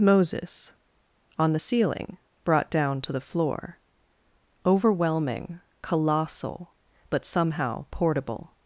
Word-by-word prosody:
Moses, 195 -4 +3 0.6
on 160 0 +4
the 155 - +1
ceiling, 215 +1 0 0.3
brought 155 -3 +4
down 140 -4 +1
to 145 +3 -4
the 130 - -2
floor; 155 0 -3 0.8
overwhelming, 175 - +2 0.2
colossal, 155 +2 -1 0.3
but - - -1
somehow 155 -8 0
portable." 140 -9 -2
160 Hz, 95 wpm, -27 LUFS, 150-180 Hz, 0.8 s, on